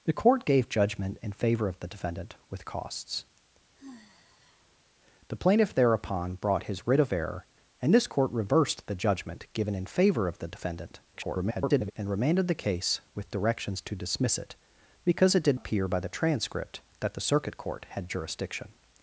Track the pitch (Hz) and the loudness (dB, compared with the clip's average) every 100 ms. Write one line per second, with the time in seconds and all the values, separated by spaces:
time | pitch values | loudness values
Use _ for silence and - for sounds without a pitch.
0 | - - 233 254 - 139 120 110 101 - | -2 4 6 6 4 4 4 2 2 2
1 | 98 - 110 98 117 113 104 90 87 101 | -4 -4 -8 0 2 2 0 -2 -10 -6
2 | 87 85 101 - _ 98 - 90 - - | -6 -6 -10 -14 _ -10 -8 -8 -8 -10
3 | - - - _ _ _ _ _ 269 233 | -10 -12 -12 _ _ _ _ _ -20 -20
4 | 208 _ _ _ _ _ _ _ _ _ | -20 _ _ _ _ _ _ _ _ _
5 | _ _ _ 110 180 214 208 - 120 110 | _ _ _ 0 2 4 2 4 4 4
6 | - 95 87 92 104 95 - 92 - 139 | 0 -4 -2 -2 0 0 0 -6 0 2
7 | 135 87 80 90 - _ _ _ 127 226 | 2 0 -2 -8 -14 _ _ _ 4 4
8 | - - 131 113 101 151 143 - - 95 | 4 0 0 0 2 4 4 -2 -6 0
9 | 107 95 - 85 - - 101 98 92 - | 2 0 -4 -12 -8 -2 -2 -2 -2 2
10 | 196 147 92 - 85 - 87 85 87 - | 4 4 0 -2 -10 -6 -6 -6 -10 -14
11 | _ - - 90 95 - - 135 98 - | _ -10 -4 -2 -2 -2 2 2 0 -6
12 | 101 98 131 180 180 160 107 87 - - | -4 0 2 2 0 -2 -2 -2 -2 -6
13 | _ - - 101 104 117 - 95 - 92 | _ -12 -6 0 0 0 -4 -6 -6 -8
14 | 90 - 127 - - - _ _ _ _ | -6 -2 -2 -2 -6 -18 _ _ _ _
15 | - 175 185 185 151 127 - 104 95 92 | -2 4 4 6 2 0 -2 0 0 0
16 | 90 - 165 135 - - 82 - _ _ | -2 -2 0 0 -2 -6 -8 -12 _ _
17 | 104 - - 147 - - 92 64 - - | -6 -4 0 0 0 -8 -8 -8 -8 -10
18 | 90 92 80 - 95 - - _ _ _ | -6 -6 -6 -8 -8 -8 -12 _ _ _